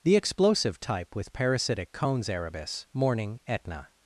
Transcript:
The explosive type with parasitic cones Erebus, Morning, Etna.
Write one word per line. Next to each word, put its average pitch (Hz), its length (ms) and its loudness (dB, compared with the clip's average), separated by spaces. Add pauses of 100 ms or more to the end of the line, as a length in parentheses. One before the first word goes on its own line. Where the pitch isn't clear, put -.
The 185 120 6
explosive 196 640 2
type 92 360 -6
with 101 160 -4
parasitic 127 600 0
cones 135 360 0
Erebus, 82 640 -6
Morning, 120 540 0
Etna. 85 440 -6 (160)